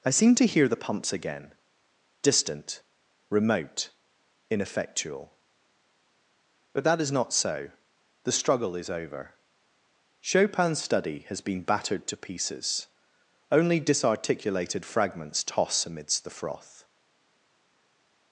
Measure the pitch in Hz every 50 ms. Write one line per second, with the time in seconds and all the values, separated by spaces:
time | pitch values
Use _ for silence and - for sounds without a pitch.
0 | - 131 131 - 214 233 247 - 269 202 - 165 143 120 113 - - - 107 101
1 | - - - 90 - 82 73 71 71 - - _ _ _ _ _ _ _ _ _
2 | _ _ _ _ - 143 - - - - 76 73 - - - - _ _ _ _
3 | _ _ _ _ _ _ 104 104 107 113 110 92 76 - - - - - _ _
4 | _ _ _ _ _ _ _ _ _ _ 110 101 95 - - 107 87 - - -
5 | - 82 71 67 78 - _ _ _ _ _ _ _ _ _ _ _ _ _ _
6 | _ _ _ _ _ _ _ _ _ _ _ _ _ _ _ 139 135 160 165 165
7 | 156 135 139 135 117 - - - - 98 78 71 69 71 - _ _ _ _ _
8 | _ _ _ _ _ 127 - - - - 139 123 117 95 87 90 85 92 90 85
9 | 82 76 71 69 67 - _ _ _ _ _ _ _ _ _ _ _ _ _ _
10 | _ _ _ _ - - - 185 202 202 - - 180 170 156 - - - 120 98
11 | 80 85 76 73 - - 101 - - 104 95 92 85 - 104 101 - - 104 87
12 | - - 104 - - - 90 85 - - 76 65 - - - - - _ _ _
13 | _ _ _ _ _ _ _ _ _ _ 143 151 170 170 170 165 135 147 143 -
14 | - 120 107 - - - 127 - - 107 95 92 90 - - 95 85 - - 117
15 | 104 92 - 85 78 76 76 - - - - - 87 - - - - 87 82 78
16 | 76 - - - - 85 - - - 78 69 - - - - - - _ _ _
17 | _ _ _ _ _ _ _ _ _ _ _ _ _ _ _ _ _ _ _ _
18 | _ _ _ _ _ _